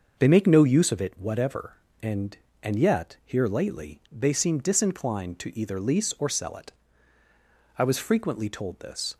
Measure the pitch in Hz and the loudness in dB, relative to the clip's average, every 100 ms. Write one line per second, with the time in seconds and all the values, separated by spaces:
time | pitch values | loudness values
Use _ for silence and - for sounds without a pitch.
0 | _ _ 127 185 196 156 143 135 - 95 | _ _ 6 6 8 6 8 6 4 0
1 | 95 - 98 110 131 - - _ _ _ | -6 -6 -6 -2 -4 -4 -14 _ _ _
2 | 110 101 101 - _ _ 107 104 180 110 | -6 -4 -6 -10 _ _ -4 0 2 0
3 | 82 - _ 123 120 110 202 - 76 73 | -4 -18 _ -2 0 0 -4 -6 -14 -16
4 | _ 135 139 143 175 156 180 196 202 - | _ -4 -2 0 -2 0 0 0 0 -2
5 | 127 104 90 87 - - 107 95 107 175 | -6 -4 -6 -10 -10 -8 -6 -4 0 0
6 | 220 - 143 - 80 - - _ _ _ | -2 -4 -4 -4 -8 -12 -20 _ _ _
7 | _ _ _ _ _ _ _ - 131 131 | _ _ _ _ _ _ _ -2 0 0
8 | - 226 180 110 107 - 95 - - - | 0 0 0 -4 -6 -6 -10 -10 -14 -10
9 | - | -10